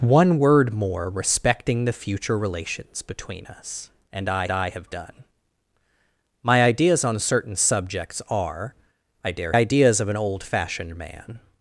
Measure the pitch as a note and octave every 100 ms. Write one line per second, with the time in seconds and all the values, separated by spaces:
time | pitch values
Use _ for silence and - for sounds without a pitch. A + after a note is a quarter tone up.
0 | A#2+ C#3+ F3+ D#3+ C#3 D3 B2 G#2 G2 F2+
1 | F2 F#2+ - - A#2+ - - A#2+ A#2+ -
2 | - G2 - A2 G#2 E2+ E2 - - -
3 | - F#2+ - F2+ - - - - - _
4 | _ G2 F#2+ F#2+ F#2 F#2+ F#2 F#2 F2 F2
5 | E2+ - - _ _ _ _ _ _ _
6 | _ _ _ _ A#2+ B2 A#2+ A#2 E3+ F3
7 | B2+ A2 - B2 A2 G2+ - G#2+ F#2+ F#2
8 | E2+ - - G#2+ E2+ D#2+ A2+ _ _ _
9 | _ _ G2 F2 E2+ A#2+ A2+ C#3 C3 G#2+
10 | G2+ G2+ G2+ F#2+ - G#2+ F2 - E2+ E2
11 | D#2+ - - A#2 _ _